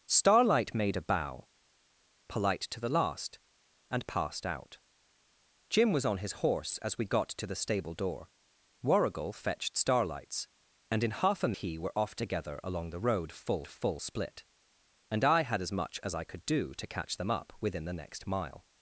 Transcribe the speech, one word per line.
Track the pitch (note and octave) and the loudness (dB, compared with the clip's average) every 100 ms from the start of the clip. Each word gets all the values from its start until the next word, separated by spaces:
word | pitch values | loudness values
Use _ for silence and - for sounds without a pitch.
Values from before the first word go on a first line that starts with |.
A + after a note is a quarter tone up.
Starlight | - - G3 A3 B3 C#3 G#2+ | 2 4 8 8 8 4 2
made | A2+ G#2 F#2+ | 2 2 0
a | |
bow, | D#2+ F#2 C#2+ B1+ - _ _ _ _ _ _ _ - | 0 0 0 -6 -16 _ _ _ _ _ _ _ -6
polite | A2 G2+ F#2 | 0 2 0
to | - A2+ | -4 -4
the | A#2 | 0
last, | D#3+ G#2 C#2+ - - _ _ _ _ _ | 2 0 -4 -12 -14 _ _ _ _ _
and | B2 - | -4 -2
passed | F#2+ D2+ - | -2 -2 -4
out. | F#2 D#2 - - _ _ _ _ _ _ _ _ _ | -4 -6 -8 -20 _ _ _ _ _ _ _ _ _
Jim | - A#3 | 4 4
was | D#3 | 4
on | A#2+ F#2+ | 2 0
his | G2+ | -4
horse | - D#3 F2+ D2 - | 0 2 2 -2 -6
as | A2 - | -6 -4
we | |
got | G#2 A2+ E2 | 0 0 0
to | - F#2 | -6 -6
the | |
stable | F#2 - G#2 D#2+ | -4 0 0 -2
door. | E2+ F#2+ C#2 - _ _ _ _ _ | -2 -2 -2 -10 _ _ _ _ _
Warrigal | B2 G3 C3 D#2+ D#2 | 2 4 4 0 -6
fetched | - - - - - | -4 -4 -2 -4 0
Starlight's, | - B2+ F#2+ C#2+ - - - _ _ _ _ | 2 4 2 -4 -8 -8 -8 _ _ _ _
and | A2 | 0
in | A2 | 0
half | G#2 F#3+ G3+ | 2 2 4
a | D3 | 0
he | G2+ F#2+ D#2+ | 0 -4 -2
were | E2 - | -2 0
off | G#2+ | -2
together | - G#2+ F2 D#2 C#2+ | -2 -2 -2 -4 -6
along | F#2 F2+ E2+ | -4 -4 -4
the | F2 | -2
road | A#2 G#2 E2 | 2 2 -2
full | - - F#2 C#2 | -8 -2 -2 -2
full | - A2 D2 | -2 -2 -2
split, | - A2+ - - - _ _ _ _ _ _ | -6 -4 -6 -8 -20 _ _ _ _ _ _
and | G#2+ | 2
I | C3 E3 | 4 4
had | C3+ G#2+ | 2 -2
as | F2+ | 0
much | F#2+ E2+ - | -2 -2 -4
as | G2 | -4
I | E2 | -4
could | E2 E2+ | -6 -10
do | - D3+ E2+ | 0 0 0
to | - - | -6 -8
catch | - - - | -6 -6 -4
them | F#2 | -2
up | A2 - - | -2 -4 -4
within | G#2+ F2+ | -4 -2
the | E2 | -4
next | F2 - - - | -6 -8 -10 -4
mile. | F#2+ D#2+ - _ _ | -2 -4 -10 _ _